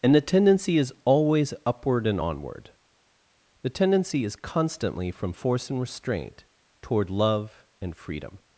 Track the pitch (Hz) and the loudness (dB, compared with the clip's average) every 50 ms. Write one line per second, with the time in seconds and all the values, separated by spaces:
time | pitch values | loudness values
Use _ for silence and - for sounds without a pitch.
0 | - 123 143 151 147 - 185 190 202 196 196 190 - - 170 156 139 127 - _ | 6 6 4 4 4 4 2 4 6 6 4 4 2 0 0 0 0 -2 -6 _
1 | _ 127 135 147 151 151 156 151 147 135 - - _ 120 120 - - 135 127 120 | _ 2 4 4 4 2 2 2 0 -2 -4 -4 _ -4 -4 -2 0 0 0 2
2 | 110 110 104 87 78 85 78 71 71 64 - 50 - - _ _ _ _ _ _ | 2 0 0 0 -2 -2 -4 -6 -8 -12 -12 -14 -18 -20 _ _ _ _ _ _
3 | _ _ _ _ _ _ _ _ _ _ _ _ - 131 - - 190 190 196 190 | _ _ _ _ _ _ _ _ _ _ _ _ -6 -6 0 0 2 4 4 2
4 | 180 - - 143 113 104 - - - - - 160 160 160 - - - 92 - 90 | 0 0 -2 -2 -2 -4 -6 -10 -14 -4 -2 -2 -2 -2 -2 -4 -4 -4 -4 -4
5 | 90 90 90 - - 92 87 - - 131 123 127 - - 139 127 127 - - - | -6 -6 -4 -4 -6 -6 -6 -4 -2 -2 -2 -2 -2 -6 -6 -6 -6 -6 -8 -10
6 | - 131 113 82 67 - - - - _ _ _ _ _ _ _ - - 120 107 | -6 -4 -4 -4 -4 -8 -14 -20 -20 _ _ _ _ _ _ _ -6 -2 -2 -2
7 | 101 87 95 101 107 110 110 107 107 107 - - _ _ _ _ 98 87 80 - | -2 -2 0 0 2 2 0 -2 -4 -8 -16 -20 _ _ _ _ -10 -10 -10 -10
8 | - - 78 76 - - - - _ _ _ | -10 -10 -10 -10 -10 -12 -18 -20 _ _ _